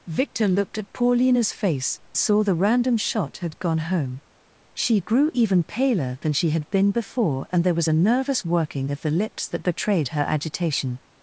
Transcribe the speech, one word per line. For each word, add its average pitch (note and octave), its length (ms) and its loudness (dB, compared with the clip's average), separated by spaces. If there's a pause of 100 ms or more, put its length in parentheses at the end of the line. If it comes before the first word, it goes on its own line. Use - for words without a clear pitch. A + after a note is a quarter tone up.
Victor G#3+ 400 -2
looked G3 300 0
at G#3 160 -10
Paulina's B3 580 2
face, D3 480 -2 (160)
saw G#3 280 2
the F#3+ 100 2
random A3+ 440 2
shot - 400 -4
had E3+ 200 -6
gone E3 200 0
home. D#3 440 -2 (520)
She - 260 0
grew C4+ 340 0
even F#3+ 300 2
paler F#3 580 -2
than D3+ 100 0
she D#3+ 180 0
had D3+ 200 -2
been G3 220 2
before, F#3 580 -2
and F3 140 2
there F3+ 100 2
was D#3+ 140 0
a D#3 60 2
nervous B3 520 2
working D#3 460 -2
of C#3+ 100 -4
the D3+ 100 -2
lips F#3 360 -4
that E3 160 -6
betrayed F3+ 460 0
her D3+ 160 0
agitation. D3+ 760 -2 (240)